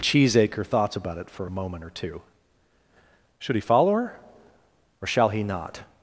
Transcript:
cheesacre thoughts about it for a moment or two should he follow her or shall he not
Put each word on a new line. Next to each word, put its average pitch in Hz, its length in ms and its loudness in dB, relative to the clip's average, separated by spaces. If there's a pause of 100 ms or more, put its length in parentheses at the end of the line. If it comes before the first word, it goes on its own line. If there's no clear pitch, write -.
cheesacre 110 640 4
thoughts 104 300 0
about 90 220 -8
it 87 120 -12
for 95 180 -10
a 92 60 -10
moment 92 340 -8
or 82 60 -16
two 85 300 -10 (1160)
should - 160 -4
he 104 60 2
follow 147 320 4
her 233 240 -4 (840)
or 95 60 -8
shall 117 220 4
he 107 140 -2
not 95 380 -6 (220)